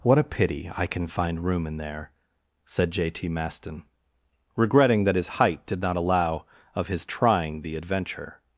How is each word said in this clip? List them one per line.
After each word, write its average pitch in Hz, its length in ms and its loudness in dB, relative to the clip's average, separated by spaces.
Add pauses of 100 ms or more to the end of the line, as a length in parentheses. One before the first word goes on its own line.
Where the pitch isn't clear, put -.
"What 127 160 6
a 147 60 4
pity 82 520 -2
I 87 120 -2
can 87 200 -4
find 85 380 -2
room 87 240 0
in 78 100 -6
there," 76 340 -10 (540)
said 87 260 0
J. 85 180 -2
T. - 180 -6
Maston, 80 560 -6 (720)
regretting 117 500 6
that 95 100 4
his 90 140 0
height - 380 0
did 92 140 -4
not 90 160 -2
allow 87 480 0 (300)
of 90 120 -2
his 92 180 -2
trying 82 560 0
the 80 140 -8
adventure. 87 680 -6 (160)